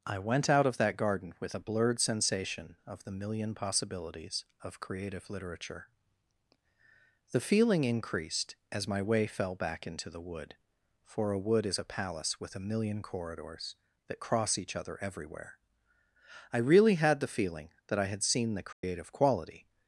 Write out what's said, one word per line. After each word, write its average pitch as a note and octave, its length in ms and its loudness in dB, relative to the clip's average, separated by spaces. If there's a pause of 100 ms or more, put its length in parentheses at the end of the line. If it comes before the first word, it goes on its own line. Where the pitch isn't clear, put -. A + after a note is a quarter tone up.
I G#2 120 -2
went A2+ 320 0
out C#3+ 160 6
of B2+ 120 2
that G#2 200 2
garden F#2 420 0
with F#2 160 -6
a G2 60 -6
blurred A2+ 400 2
sensation F#2+ 760 -2 (100)
of G2+ 160 -12
the G#2 80 -10
million G#2+ 420 -4
possibilities F2+ 920 -6 (160)
of - 180 -12
creative F#2+ 500 -8
literature. F2 600 -10 (1400)
The - 100 2
feeling G#3 420 6
increased A2+ 720 -2 (160)
as G2+ 160 -4
my G2 140 0
way G#2+ 260 2
fell F#2 280 -4
back E2 300 -4
into E2 240 -8
the E2 120 -12
wood; E2+ 340 -10 (480)
for G#2 280 -2
a G2 80 0
wood G#2+ 260 2
is F#2+ 120 -2
a F#2 60 -6
palace F2 560 -6
with - 160 -10
a G#2 40 -6
million G#2 420 -2
corridors D#2+ 760 -8 (320)
that - 120 -6
cross A2 380 0
each F#2 180 -8
other E2+ 260 -6
everywhere. D#2+ 580 -10 (960)
I B2 40 2
really F3+ 380 10
had D3+ 240 6
the - 80 0
feeling E2 420 -2 (180)
that G2+ 120 0
I G2 60 2
had G2 180 -4
seen A2+ 320 2
the F#2 80 -4
creative F2+ 480 -6
quality. A2 560 2 (200)